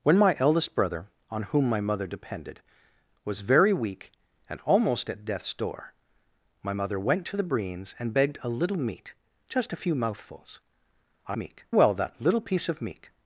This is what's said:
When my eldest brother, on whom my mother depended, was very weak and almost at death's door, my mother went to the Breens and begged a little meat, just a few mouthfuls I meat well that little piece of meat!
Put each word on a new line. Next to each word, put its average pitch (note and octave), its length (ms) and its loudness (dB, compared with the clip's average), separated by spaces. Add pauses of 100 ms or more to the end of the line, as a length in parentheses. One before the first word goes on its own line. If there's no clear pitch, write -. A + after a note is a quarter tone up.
When E3 140 6
my G3+ 220 6
eldest D#3 360 2
brother, F2 300 0 (240)
on G#2+ 140 -4
whom C#3 260 0
my A2 100 0
mother G#2 280 -2
depended, D#2+ 540 -10 (640)
was G2+ 180 -4
very C#3+ 300 4
weak A2+ 400 -2 (380)
and D#2+ 160 -8
almost D#3+ 440 2
at G#2 160 -10
death's G2+ 280 -4
door, - 400 -8 (720)
my G2 100 -4
mother G2 260 -2
went D3+ 280 0
to G3 100 -6
the G3 60 -2
Breens G2 560 -4
and A#2 160 -4
begged C#3 280 2
a B2 80 -4
little F3 280 -2
meat, A#2 360 -4 (340)
just - 240 -2
a - 60 -6
few E3+ 160 -2
mouthfuls A2+ 680 -6 (680)
I G#2+ 80 -2
meat - 340 -8
well C#3 240 6
that - 260 -4
little G3+ 200 2
piece F#3 280 0
of E3 140 -4
meat! - 300 -10 (140)